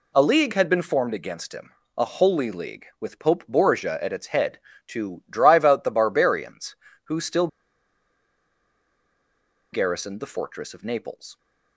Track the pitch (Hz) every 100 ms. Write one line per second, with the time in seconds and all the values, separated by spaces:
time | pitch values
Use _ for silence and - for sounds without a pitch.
0 | _ 139 147 302 285 196 170 180 165 143
1 | 123 107 92 85 - - - _ _ -
2 | 120 - 190 170 120 90 80 53 - _
3 | 110 - 156 170 - 135 185 123 87 80
4 | 92 92 - 147 90 - _ - - 120
5 | 101 87 _ 101 135 165 151 139 127 113
6 | 110 101 175 90 60 52 - - - _
7 | _ 160 - 170 175 _ _ _ _ _
8 | _ _ _ _ _ _ _ _ _ _
9 | _ _ _ _ _ _ _ 117 92 87
10 | 101 101 139 - 73 - 76 90 107 117
11 | - - - - _ _ _